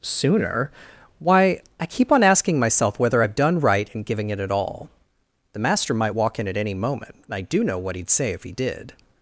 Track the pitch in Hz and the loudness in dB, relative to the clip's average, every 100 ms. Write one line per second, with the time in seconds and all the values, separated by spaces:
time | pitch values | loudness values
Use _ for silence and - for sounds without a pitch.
0 | - - 139 202 90 117 139 - - - | -8 -2 2 2 0 -4 -6 -10 -20 -20
1 | - _ 160 185 190 170 _ - 165 - | -20 _ 2 4 4 0 _ -12 -8 -2
2 | 254 277 196 190 - 151 113 - 104 - | 2 6 6 4 2 2 2 2 0 2
3 | 120 120 107 107 147 175 131 101 104 110 | 2 2 2 2 0 2 2 2 0 -8
4 | 104 107 104 101 98 98 95 - 151 _ | -4 -4 -2 -4 0 0 -2 -8 -16 _
5 | _ _ _ _ _ 104 120 202 - 113 | _ _ _ _ _ -4 0 0 0 0
6 | 110 107 110 - 98 98 107 95 117 135 | 0 0 -2 -2 -4 -2 -4 -2 -4 -4
7 | - - - 101 95 185 226 92 92 92 | -10 -20 -10 -8 -2 0 0 -2 -6 -8
8 | 90 - 131 95 - - 127 - 120 - | -4 -2 -2 -6 -10 -6 -6 -6 -14 -20
9 | _ _ | _ _